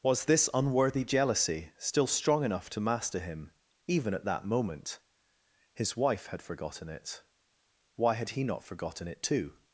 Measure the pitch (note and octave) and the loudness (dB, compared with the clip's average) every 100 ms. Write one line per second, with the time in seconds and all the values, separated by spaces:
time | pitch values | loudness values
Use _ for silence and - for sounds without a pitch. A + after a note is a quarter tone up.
0 | C3 B2+ - D#3 - B2+ C3+ B2+ C3 C3+ | 2 2 4 4 4 2 2 4 4 2
1 | B2 C3+ C3+ G#2+ - D#2+ E2 _ - D3 | 2 4 4 2 0 -2 -6 _ -2 2
2 | C3 - - D3+ C3 F2+ - - G#2+ A#2 | 2 2 4 2 2 -2 -4 -4 0 0
3 | - F#2 F2 D#2+ D#2 _ _ _ - F3 | -2 -4 -6 -8 -10 _ _ _ -2 0
4 | A2 F#2+ G2+ F2 G2+ A#2+ G#2+ D2+ - - | 0 -2 -2 -2 0 0 0 -4 -10 -14
5 | _ _ _ _ _ _ _ - A2+ - | _ _ _ _ _ _ _ -4 -4 0
6 | C3+ G#2 - E2 - D2+ D2+ - D#2+ D#2+ | 0 0 -4 -12 -10 -8 -8 -8 -12 -12
7 | - - _ _ _ _ _ _ _ - | -12 -14 _ _ _ _ _ _ _ 0
8 | A#2 A2+ A2+ C3 C3+ F2+ - F2 E2 - | 2 2 -2 -2 -2 -4 -6 -8 -6 -6
9 | E2+ E2 - C#3+ D2 - _ | -10 -6 0 0 0 -10 _